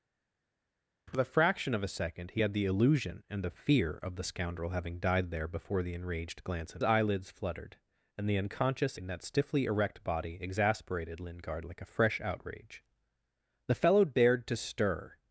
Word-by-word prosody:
For - - -9
the 130 - +4
fraction 160 +1 +3
of 105 -3 0
a 100 - -2
second 90 0 -5
he 110 - +1
had 105 -2 +3
the 105 -1 +1
illusion 105 - +3
and 100 -2 -5
the 90 - -2
fear 145 +8 +2
of 90 -1 -7
the 90 - -6
scoundrel 85 -1 -4
having 85 -1 -5
died 90 -1 +2
there 80 -1 -3
before 95 +3 -3
the 90 -1 -4
enraged 85 -1 -6
glance 85 -3 -6
of' - - -7
eyelids 105 -3 +3
fluttered, 100 - -8 0.4
and 105 0 -3
the 100 -1 +2
unconscious 130 +7 0
in 90 - -10
that 90 -2 -7
stiffly 140 -1 +1
erect 105 -2 0
body 85 +2 -3
exasperated 90 -3 -1
Lingard 85 -2 -8
like 85 - -13
a - - -13
fresh - - +3
outrage. - - -8 0.8
The 125 - +3
fellow 195 - +7
dared 125 -4 +5
to 120 - -1
stir! - - -2
95 Hz, 175 wpm, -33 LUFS, 85-115 Hz, 0.8 s, fellow